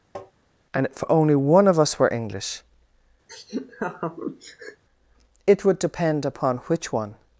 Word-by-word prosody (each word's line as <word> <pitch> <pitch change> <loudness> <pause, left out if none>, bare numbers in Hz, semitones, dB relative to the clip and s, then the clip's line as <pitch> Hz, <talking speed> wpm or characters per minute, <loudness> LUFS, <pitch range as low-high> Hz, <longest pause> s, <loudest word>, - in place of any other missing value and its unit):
'And - - 0
if - - -8
only 155 -2 +4
one 165 +9 +5
of 175 -4 +5
us 150 - +2
were - - +3
English?' 105 -4 -7 2.8
'It 200 +1 +5
would 190 -3 +3
depend 160 -4 -2
upon 130 -2 -2
which 165 -2 -3
one.' 110 -3 -5
150 Hz, 115 wpm, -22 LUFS, 125-170 Hz, 2.8 s, one